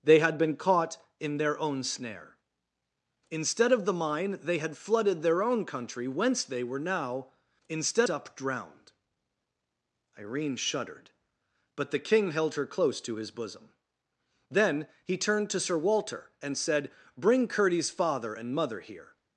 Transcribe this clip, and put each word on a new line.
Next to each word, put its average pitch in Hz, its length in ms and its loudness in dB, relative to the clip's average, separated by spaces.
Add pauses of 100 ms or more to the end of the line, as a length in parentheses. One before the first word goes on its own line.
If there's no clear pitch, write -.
They 156 160 10
had 160 180 2
been 156 180 2
caught 170 420 2 (220)
in 147 180 -4
their 147 220 0
own 143 240 -2
snare; 110 540 -10 (920)
instead 165 420 2
of 226 140 4
the 196 80 2
mine 170 480 -2
they 170 160 0
had 151 180 -4
flooded 202 460 2
their 170 220 4
own 233 200 2
country, 123 440 -6
whence 196 360 0
they 123 200 -4
were 123 160 -4
now 139 480 -4 (400)
instead 165 420 0
up - 260 -4
drowned. 120 580 -8 (1200)
Irene 127 400 -6
shuddered, - 540 -6 (640)
but 143 160 -6
the 147 80 -2
king 208 320 2
held 156 240 0
her 143 100 -2
close 143 380 0
to 113 140 -6
his 107 120 -8
bosom. - 400 -12 (840)
Then 156 360 2 (180)
he 185 140 -2
turned 208 320 -2
to 185 100 -2
Sir 180 160 -2
Walter, 196 540 -2 (100)
and 143 160 -6
said: 147 340 -2 (240)
'Bring 226 320 4
Curdie's 175 440 0
father 131 420 -2
and 117 220 -6
mother 135 260 -2
here.' 85 340 -18 (220)